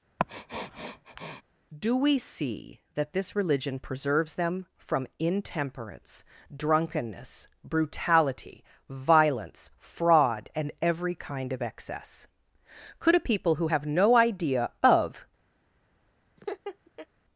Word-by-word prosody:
Do 230 Hz, +10 st, +1 dB
we 285 Hz, +1 st, +4 dB
see, 145 Hz, -, -1 dB, 0.2 s
that 150 Hz, 0 st, -3 dB
this 190 Hz, +3 st, -1 dB
religion 140 Hz, -9 st, 0 dB
preserves 140 Hz, +5 st, -1 dB
them 180 Hz, +1 st, -3 dB
from 130 Hz, -, -3 dB
intemperance, 145 Hz, -, -3 dB, 0.3 s
drunkenness, 155 Hz, -, -1 dB
brutality, 160 Hz, -2 st, +1 dB, 0.3 s
violence, 135 Hz, -3 st, +3 dB
fraud, 150 Hz, -10 st, +3 dB
and 150 Hz, -1 st, -3 dB
every 170 Hz, +1 st, 0 dB
kind 135 Hz, -5 st, -7 dB
of 130 Hz, -1 st, -5 dB
excess? 115 Hz, -3 st, -2 dB, 0.7 s
Could 335 Hz, +1 st, +5 dB
a 350 Hz, -, +1 dB
people 185 Hz, -7 st, +2 dB
who 165 Hz, +1 st, -1 dB
have 155 Hz, -2 st, 0 dB
no 190 Hz, +11 st, +5 dB
idea 180 Hz, -, +3 dB
of 260 Hz, -, +4 dB
155 Hz, 95 wpm, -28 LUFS, 135-180 Hz, 0.7 s, Could